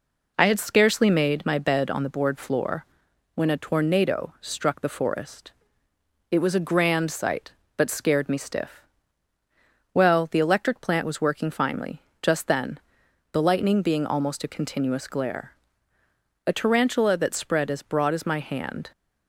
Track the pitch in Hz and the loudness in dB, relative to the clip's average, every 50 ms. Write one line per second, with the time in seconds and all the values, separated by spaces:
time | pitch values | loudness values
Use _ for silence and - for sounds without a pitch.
0 | _ _ _ _ _ _ _ - 170 196 220 208 - - - 214 208 220 - - | _ _ _ _ _ _ _ 2 4 4 2 0 -2 2 4 4 4 4 4 4
1 | 233 208 180 160 147 147 147 151 - 156 151 147 143 143 139 139 139 - - 139 | 4 4 4 4 2 2 0 -2 -2 -2 -2 0 0 2 2 2 0 0 -2 -4
2 | 139 135 - 139 143 139 139 - - - 135 123 - - - 165 - _ _ _ | -4 -4 -2 -2 -2 -2 -2 -4 -6 -4 -2 -2 -2 -2 -6 -6 -10 _ _ _
3 | _ _ _ _ _ _ _ - 160 160 151 143 - - 160 156 156 156 175 196 | _ _ _ _ _ _ _ -2 0 0 0 -2 -4 -2 0 0 2 2 2 2
4 | 190 151 - - - - _ _ - - - - - 151 139 - - 147 - - | 2 0 0 -4 -6 -10 _ _ -12 -10 -10 -2 -2 -2 -2 -2 -8 -8 -4 -2
5 | 135 120 - - - - - - _ - _ _ _ _ _ _ _ _ _ _ | -2 -2 -2 -4 -8 -12 -18 -20 _ -20 _ _ _ _ _ _ _ _ _ _
6 | _ _ _ _ _ _ 170 170 160 185 175 196 165 - 170 175 170 170 165 165 | _ _ _ _ _ _ 0 0 2 2 0 0 0 2 2 2 4 4 2 2
7 | 165 160 - - - - 82 - _ - _ _ _ _ _ - 156 - - - | 0 -2 -4 -4 -4 -4 -4 -4 _ -14 _ _ _ _ _ -2 0 0 -2 -2
8 | - 160 147 143 139 - 139 139 - - - - - - - - _ _ _ _ | 0 2 2 2 2 -2 -4 -6 -6 -8 -8 -8 -8 -8 -12 -20 _ _ _ _
9 | _ _ _ _ _ _ _ _ _ _ _ _ _ _ _ _ _ _ _ 180 | _ _ _ _ _ _ _ _ _ _ _ _ _ _ _ _ _ _ _ 6
10 | 185 175 170 165 165 160 - 160 156 156 185 208 - 262 240 _ - - 170 165 | 6 6 6 4 2 0 0 0 4 4 2 2 2 -2 -2 _ -2 -2 -2 0
11 | 165 156 151 - 156 151 151 - - 160 - - - 135 - - - - - - | -2 -4 -4 0 0 -2 0 0 -4 -6 -2 -2 -2 -2 -2 -6 -8 -10 -10 -14
12 | _ _ _ _ - 170 160 - - - 151 131 127 - 147 - _ _ _ _ | _ _ _ _ 0 0 0 0 0 0 0 0 0 -6 -8 -12 _ _ _ _
13 | _ _ _ _ _ _ - 156 156 175 185 180 202 196 202 208 170 170 156 151 | _ _ _ _ _ _ -2 2 2 4 2 2 2 2 2 2 2 0 0 0
14 | 151 - 143 147 143 143 139 - - 147 - - 151 - - 143 139 131 127 131 | -2 -2 -2 -2 -2 -4 -4 -6 -10 -10 -6 -6 -8 -6 -4 -4 -2 -2 -2 -4
15 | - - - 143 131 123 - - - - _ _ _ _ _ _ _ _ _ _ | -6 -6 -6 -4 -4 -4 -6 -8 -12 -16 _ _ _ _ _ _ _ _ _ _
16 | _ _ _ _ _ _ _ _ _ - 180 - - 220 226 233 254 247 - 247 | _ _ _ _ _ _ _ _ _ -4 -4 0 0 2 4 4 2 2 2 2
17 | 220 214 190 175 - - - - - _ 165 156 143 139 143 139 - _ - 151 | 2 2 2 2 0 -2 -4 -6 -4 _ 0 0 0 -2 -4 -8 -6 _ 0 0
18 | 147 147 160 165 - 170 156 151 147 - 143 131 80 - - - 156 - _ _ | 2 2 0 -2 -2 -4 -4 -4 -4 -6 -8 -6 -6 -8 -8 -10 -12 -14 _ _
19 | _ _ _ _ _ | _ _ _ _ _